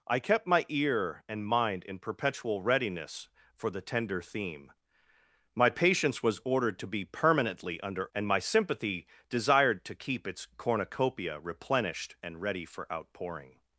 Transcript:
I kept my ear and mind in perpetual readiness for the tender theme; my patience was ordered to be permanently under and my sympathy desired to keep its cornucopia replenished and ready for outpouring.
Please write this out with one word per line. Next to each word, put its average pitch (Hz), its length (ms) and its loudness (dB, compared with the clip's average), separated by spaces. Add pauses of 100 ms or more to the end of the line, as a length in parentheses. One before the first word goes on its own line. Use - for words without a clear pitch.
I 131 120 2
kept 208 280 2
my 175 200 4
ear 123 600 0
and 107 160 -4
mind 107 400 2
in 95 140 -10
perpetual 113 600 -4
readiness 101 680 -2 (260)
for 113 140 -4
the 95 120 -6
tender 101 400 -2
theme; 80 500 -8 (840)
my 123 140 6
patience 170 540 2
was 110 200 2
ordered 127 360 2
to 110 80 -8
be 98 180 -4
permanently 104 760 2
under 95 320 -4
and 104 140 -2
my 98 120 4
sympathy 113 680 0 (220)
desired 123 560 4
to 95 100 -10
keep - 320 -6
its - 200 -10 (100)
cornucopia 101 800 0
replenished 85 840 -2
and 82 180 -10
ready 92 240 -4
for - 260 -12
outpouring. 80 680 -10 (200)